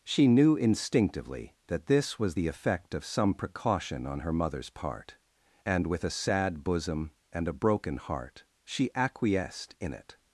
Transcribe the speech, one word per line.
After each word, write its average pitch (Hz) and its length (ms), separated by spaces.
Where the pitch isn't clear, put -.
She - 240
knew 143 280
instinctively 76 1000
that 82 180
this 139 320
was 98 180
the 85 140
effect 87 480
of 76 100
some 98 300
precaution - 720
on 69 140
her 80 120
mother's 78 360
part, - 480
and 90 220
with 85 160
a 85 80
sad 95 520
bosom 80 480
and 85 140
a 85 60
broken 95 440
heart, 65 480
she - 280
acquiesced 104 880
in 78 140
it. - 240